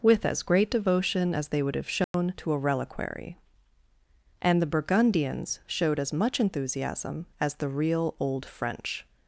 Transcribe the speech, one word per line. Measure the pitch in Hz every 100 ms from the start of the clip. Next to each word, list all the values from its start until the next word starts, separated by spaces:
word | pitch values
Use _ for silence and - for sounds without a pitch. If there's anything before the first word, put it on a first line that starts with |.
with | 220 220
as | - -
great | - 180 208
devotion | 233 196 180 185 185 175
as | 160 147
they | 147
would | 139
have | 135 139
shown | - 185 175 175 185
to | -
a | 147
reliquary. | 139 135 123 - - 50 - 175 _ _ _ _ _ _ _ _ _ _
And | 180 175
the | 160 156
Burgundians | 151 190 240 185 139 127 - - -
showed | - 160 147
as | 139
much | 147 233 -
enthusiasm | 202 143 135 135 131 151 - 147 170 _
as | 147
the | - 139
real | 139 156 165 165 -
old | 139 135
French." | - - 120 - - - - _